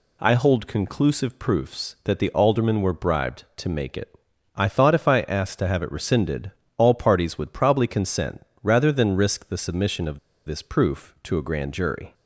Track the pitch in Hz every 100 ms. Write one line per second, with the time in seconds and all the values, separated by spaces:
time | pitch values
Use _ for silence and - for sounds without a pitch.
0 | _ _ 107 120 143 127 - 107 98 -
1 | 143 147 123 - - 87 67 - - -
2 | - 98 101 - 104 110 113 107 95 80
3 | 87 78 64 64 _ - 95 78 67 -
4 | - _ _ _ _ - 101 - 139 160
5 | - 127 - 98 98 - 92 92 78 73
6 | - 123 85 65 90 _ _ - 117 120
7 | 117 92 85 - 73 - 131 143 120 110
8 | 92 - 71 - _ _ 101 117 151 139
9 | 107 95 101 - - 92 - 87 101 -
10 | 80 73 _ _ - 76 - - 95 69
11 | - _ - 87 73 76 69 69 87 -
12 | - _